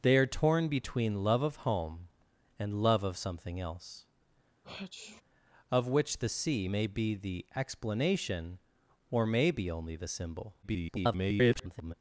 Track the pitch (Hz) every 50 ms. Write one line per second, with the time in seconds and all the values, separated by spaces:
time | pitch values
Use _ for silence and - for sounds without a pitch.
0 | - 127 131 135 135 131 - - 156 156 160 165 165 156 151 131 - - - 123
1 | 117 110 104 98 98 104 113 123 143 151 143 - - 127 107 90 82 78 80 82
2 | 87 - _ _ _ _ _ _ _ _ _ - 104 104 104 104 107 113 113 107
3 | 101 95 90 - - 98 90 82 - 90 87 92 92 85 82 87 - - - -
4 | - _ _ _ _ _ _ _ _ _ _ _ _ - - - 196 180 - -
5 | - - 214 - _ _ _ _ _ _ _ - _ _ 127 127 123 127 127 147
6 | 143 - - - 127 113 - - - 160 147 110 92 92 101 104 110 104 98 113
7 | 110 110 107 98 101 98 92 90 - _ - 139 131 - - _ - 110 104 110
8 | 139 180 196 175 - - 95 85 82 87 90 - _ _ _ _ _ _ _ _
9 | _ _ 127 117 110 110 113 120 143 175 156 - 95 87 82 82 82 82 80 78
10 | 87 85 - - 90 82 82 90 - - - _ - - 110 90 85 82 - 104
11 | 90 87 85 92 95 98 104 101 123 120 117 - - 92 - - 80 82 82 _